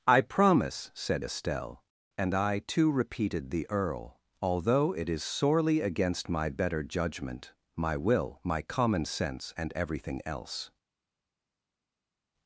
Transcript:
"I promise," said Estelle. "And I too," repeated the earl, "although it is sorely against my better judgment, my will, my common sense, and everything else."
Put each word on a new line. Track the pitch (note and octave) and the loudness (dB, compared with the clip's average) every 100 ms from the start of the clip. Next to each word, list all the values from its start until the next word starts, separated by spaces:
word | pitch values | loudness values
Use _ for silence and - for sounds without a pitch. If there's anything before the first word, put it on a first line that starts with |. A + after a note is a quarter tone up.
| - | 8
"I | B2+ | 6
promise," | A#2+ - G3 D#3+ D2 - - | 6 4 6 6 4 -4 -12
said | - - D#2 | -10 -2 -2
Estelle. | C2 - - C#2 A#1 A#1+ _ _ _ - | -2 -4 -4 -4 -6 -12 _ _ _ -2
"And | F#2 | 0
I | F#2+ G2+ G#2 | 2 0 -2
too," | - - D#3+ | -2 2 2
repeated | C#3 A2+ - G#2 E2+ C2+ | 2 -2 -2 -2 -2 -2
the | E2 - | -4 -2
earl, | G#2 F#2 B1+ A1+ _ _ _ | -2 -2 -4 -8 _ _ _
"although | F#2+ F2+ F2+ C3+ D#3 | -2 0 2 2 2
it | E2+ E2 | 0 -2
is | D#2+ | -2
sorely | - - C#3+ D#3+ D#3+ D#3 | -4 0 2 2 2 0
against | G#2 F2+ F#2 F2 - | 0 0 0 0 -2
my | E2 D#2 | -2 0
better | C#2+ F2+ D#2+ | 0 0 0
judgment, | D2 F2+ E2+ - C2+ B1 - _ _ - | -2 -2 -2 -2 -8 -8 -14 _ _ -4
my | D#2+ D2+ | -2 0
will, | F2 A#2 C2 - | 2 2 0 -6
my | F2+ D#2+ | -4 -2
common | - - A#2 F#2+ D2 | -2 0 2 2 -2
sense, | - D#2+ C2 - - | -2 -4 -4 -12 -6
and | D#2+ | -6
everything | E2+ E2 D2+ - C2+ - | -4 -4 -4 -4 -6 -6
else." | C#2 - - - _ _ _ _ _ _ _ _ _ _ _ _ _ _ _ _ _ | -8 -8 -12 -12 _ _ _ _ _ _ _ _ _ _ _ _ _ _ _ _ _